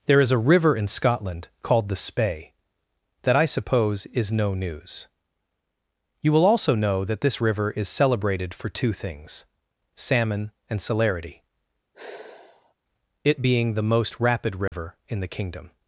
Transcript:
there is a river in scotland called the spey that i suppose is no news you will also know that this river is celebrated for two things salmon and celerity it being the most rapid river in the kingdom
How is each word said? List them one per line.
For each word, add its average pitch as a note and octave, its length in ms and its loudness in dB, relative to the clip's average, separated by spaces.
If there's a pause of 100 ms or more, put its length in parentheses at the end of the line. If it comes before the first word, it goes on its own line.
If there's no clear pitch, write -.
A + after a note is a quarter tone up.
there C#3 140 6
is B2 100 4
a B2+ 60 4
river D3+ 380 4
in G#2 120 -2
scotland G2 600 -2 (140)
called A2+ 260 2
the G2 80 -2
spey F2+ 580 -2 (680)
that B2 140 2
i D3+ 100 2
suppose A2 640 -2
is A2 240 -4
no G#2+ 240 0
news F2+ 520 -8 (1160)
you D3+ 100 2
will D#3+ 140 6
also G#3+ 280 4
know G2+ 300 0
that G#2 160 -4
this C#3 220 0
river G#2+ 320 0
is G#2+ 160 -4
celebrated G2+ 680 0
for - 160 -8
two A#2 220 -2
things D#2 520 -10 (520)
salmon G#2+ 560 0 (180)
and A2 100 -2
celerity G#2 600 -2 (1800)
it C#3+ 180 2
being A#2+ 340 2
the G#2+ 140 0
most A2+ 300 2
rapid A#2 380 0
river F2+ 400 -6 (100)
in G#2 140 -6
the F#2 80 -6
kingdom E2 420 -8 (160)